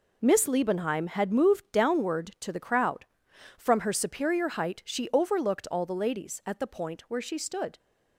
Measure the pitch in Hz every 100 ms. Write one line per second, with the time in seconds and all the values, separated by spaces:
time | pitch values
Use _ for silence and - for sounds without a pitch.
0 | _ _ 233 427 - 262 220 180 165 156
1 | 170 202 202 226 359 403 _ 208 254 349
2 | 190 165 175 - - 262 - 240 208 -
3 | - _ _ - - - - 220 208 190
4 | 190 - 294 349 339 - 170 - - -
5 | 247 269 349 403 226 190 - 175 175 185
6 | 214 220 - - - 202 254 - 160 165
7 | - 240 - 320 - 370 - - _ _
8 | _